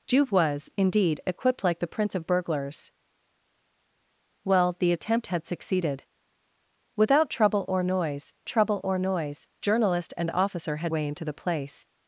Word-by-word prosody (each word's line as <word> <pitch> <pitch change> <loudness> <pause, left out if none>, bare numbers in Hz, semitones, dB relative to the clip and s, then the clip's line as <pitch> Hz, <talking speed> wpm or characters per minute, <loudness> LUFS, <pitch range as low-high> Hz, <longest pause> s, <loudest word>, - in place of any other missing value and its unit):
Juve 265 0 +4
was, 155 -6 +2
indeed, 190 -5 +2
equipped 250 +6 0
like 175 -2 +2
the 175 - -2
prince 210 +3 -2
of 165 -3 -4
burglars. 160 -5 -1 1.5
Well, 180 -2 +3
the 175 -2 +3
attempt 225 +7 0
had 175 -2 -3
succeeded. 170 -5 -2 0.9
Without 275 +8 +5
trouble 210 -2 +2
or 185 -1 0
noise 170 -6 -2
trouble 210 -2 +2
or 190 -1 0
noise, 170 -6 -3
journalist 205 -5 +2
and 170 -1 -1
officer 175 -5 -1
had 165 0 -3
way 155 -2 -1
into 150 +3 -5
the 150 -2 -4
place. 145 -5 -4
180 Hz, 145 wpm, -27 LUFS, 160-200 Hz, 1.5 s, Without